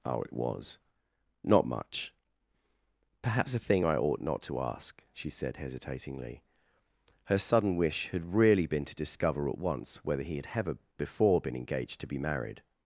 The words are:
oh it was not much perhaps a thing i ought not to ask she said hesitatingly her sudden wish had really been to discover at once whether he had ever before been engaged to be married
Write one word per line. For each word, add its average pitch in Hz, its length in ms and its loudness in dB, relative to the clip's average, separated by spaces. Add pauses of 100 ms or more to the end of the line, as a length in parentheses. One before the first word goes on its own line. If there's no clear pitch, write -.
oh 60 160 -2
it - 120 -10
was 58 460 -4 (640)
not 104 220 6
much - 480 -6 (1080)
perhaps 123 320 0
a 117 60 0
thing 92 260 4
i 80 120 4
ought 64 240 0
not 73 220 -4
to 67 180 -6
ask - 520 -6
she - 180 -8
said 64 260 -6
hesitatingly 65 840 -8 (840)
her 98 140 2
sudden 101 380 2
wish 82 320 0
had 85 240 -4
really 104 340 6
been 73 200 -2
to - 80 -10
discover 73 540 0
at - 100 -4
once 78 480 -4
whether 69 180 -2
he 73 140 -6
had 71 180 -8
ever 92 220 -2 (200)
before 90 440 4
been 64 160 -6
engaged 64 440 -4
to - 60 -8
be 69 120 -6
married 67 440 -4 (220)